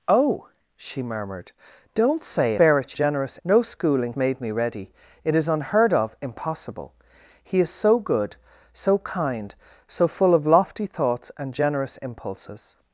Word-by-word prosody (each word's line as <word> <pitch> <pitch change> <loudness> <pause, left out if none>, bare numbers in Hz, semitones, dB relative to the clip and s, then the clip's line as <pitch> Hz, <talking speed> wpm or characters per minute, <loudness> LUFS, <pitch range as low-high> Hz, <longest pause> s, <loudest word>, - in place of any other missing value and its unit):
"Oh!" - - +3 0.3
she 130 - -7
murmured, 105 -6 -8 0.4
"don't 275 +9 +2
say 110 -2 +1
bear 155 -4 +7
it 130 - -7
generous. 145 -3 -1
No 210 +7 +5
schooling 140 - -1
made 130 0 -1
me 115 -3 -5
ready. 110 -4 -4 0.3
It 155 - 0
is 160 0 +3
unheard 165 +9 +3
of 110 0 +1
impossible! 150 +5 -7 0.5
He 185 - -1
is 170 -2 +3
so 220 +2 +4
good, 105 - -2 0.4
so 195 0 +2
kind, 130 - -5 0.3
so 175 - +2
full 180 +2 +3
of 155 -2 +3
lofty 190 +6 +4
thoughts 125 -10 -3
and 135 -3 -8
generous 140 -1 -1
impulses. 115 -7 -11
145 Hz, 150 wpm, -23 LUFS, 120-180 Hz, 0.5 s, bear